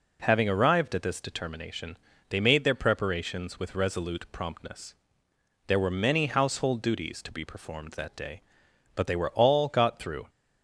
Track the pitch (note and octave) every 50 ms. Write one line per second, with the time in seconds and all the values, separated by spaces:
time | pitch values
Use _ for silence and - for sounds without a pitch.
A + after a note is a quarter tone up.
0 | _ _ _ _ - - A2+ A2 A2 G#2 F#2+ F#2+ A#2 D3 F3 F3 D3+ - - F2+
1 | - F#2 F2 - - - - - - E2 D#2+ D#2+ E2 E2 - - - E2+ E2 _
2 | _ _ _ _ _ _ - G2 G#2 A#2+ C#3 D3+ C#3 C#3 B2+ - - A2+ G#2+ -
3 | G#2 F#2+ F2+ E2+ E2+ - - F2+ F2+ F2 - - F#2 - - F#2+ F#2+ F#2+ - F#2
4 | E2+ F2 E2+ E2+ - - - - F#2 E2+ D#2 - - E2 - - - - - _
5 | _ _ _ _ _ _ _ _ _ _ _ _ _ - F#3+ G3 F#3+ F#3 F#2 F#3+
6 | G2 B2+ D3 D#3+ D#3 B2+ - C3+ C#3 C3+ - - - C3+ B2+ A2+ - A#2 A2 F#2+
7 | E2 - - - - - - D#2 D#2 - - - - - D#2+ D#2 D#2 D#2 - -
8 | D2 D2+ _ - D2+ D2 D2+ E2+ _ _ _ _ _ _ _ _ _ _ _ -
9 | F#2+ - F2+ F2 E2+ - - - A#2 C3 C#3+ D3 D3 C#3 - B2 A#2 A#2 - -
10 | - F2 D2+ C2 - - _ _ _ _ _ _